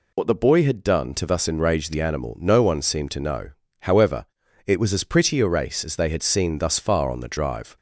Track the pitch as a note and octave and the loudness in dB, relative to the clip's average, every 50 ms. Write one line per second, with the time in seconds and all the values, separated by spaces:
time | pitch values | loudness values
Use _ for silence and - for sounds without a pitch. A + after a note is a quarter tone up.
0 | _ _ _ - - A2+ A2 F2 - B2 D#3 F3 D#3 C#3 B2 G2 _ G2+ F#2+ D#2 | _ _ _ -4 -2 -2 0 2 4 4 4 6 4 2 -2 -2 _ 2 2 2
1 | C2 B1 C#2 - F2+ D#2+ F2+ F2 - - E2 D#2 D#2+ E2 E2 D#2+ D2+ D#2+ D#2 D2+ | 0 -4 -6 -6 -2 -2 0 0 0 -4 -2 0 0 2 0 0 -2 -4 -4 -2
2 | D#2 D#2+ D2+ C2+ A#1+ A#1 - - E2+ F#2 G#2+ A#2+ A#2+ F#2+ D#2+ C#2+ C#2 - - D#2 | -2 -2 -2 -4 -6 -8 -10 -4 2 4 4 6 6 4 2 0 -2 -4 -4 -4
3 | D2 C2+ - C#2+ C#2 D2 C#2 A1+ G1+ - - _ _ _ _ _ - - F#2 G#2 | -6 -6 -6 -6 -4 -4 -4 -6 -8 -12 -18 _ _ _ _ _ -2 2 4 4
4 | A2 E2 C#2 A1+ - _ _ _ _ _ _ _ _ - G2 E2+ A2+ G2+ G2 F#2+ | 4 4 2 -6 -10 _ _ _ _ _ _ _ _ 0 0 2 2 0 0 -2
5 | - _ - E3+ E3+ - D#3+ C#3 A2+ F#2 E2+ D#2+ C2+ B1+ - - - D#2 - - | -4 _ 0 2 2 2 0 0 0 2 2 0 -2 -4 -6 -8 -8 -8 -2 -2
6 | E2+ D#2 D#2+ D#2 - - - G2+ F#2 E2+ D#2 D2 E2+ D#2+ - - - - G#2 E2 | -2 -2 -2 -2 -2 -2 0 0 0 0 0 -2 -2 -2 -2 -2 -2 0 0 0
7 | C#2+ C2 B1 B1 A#1+ A#1 - D2 D2+ C#2 B1 A1+ A1+ - - _ | 0 -2 -4 -6 -8 -8 -4 -4 -2 -2 -4 -6 -10 -16 -20 _